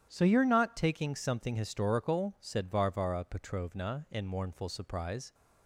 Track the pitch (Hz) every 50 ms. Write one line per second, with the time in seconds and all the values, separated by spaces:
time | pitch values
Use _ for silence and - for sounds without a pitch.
0 | _ _ - - 175 185 208 254 269 254 233 226 233 226 - - - 160 156 -
1 | 156 147 143 - - 139 123 113 - 123 120 110 107 - - - 104 101 110 120
2 | - - 160 175 190 202 196 _ - - - 107 95 92 107 104 98 98 92 101
3 | 92 92 90 90 90 _ - - - - - 95 87 85 - 98 90 101 127 143
4 | 151 _ - 110 98 95 92 92 95 92 87 - 95 87 - - 95 - - 87
5 | 85 85 101 127 - - _ _ _ _ _ _ _